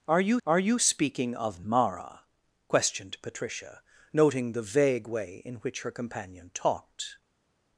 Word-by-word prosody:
"Are 165 +3 +5
you 230 +6 +3
are 160 +4 +5
you 225 +6 +2
speaking 130 - +3
of 105 -6 -6
Mara?" 110 -4 0 0.5
questioned - - +1
Patricia, - - -9 0.3
noting 135 -6 +4
the 120 +1 -4
vague 125 +2 +2
way 110 -5 -7
in 125 0 -11
which 110 - -6
her 120 - -5
companion 100 -8 -10
talked. 425 -1 -3
125 Hz, 140 wpm, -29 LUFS, 110-155 Hz, 0.5 s, Are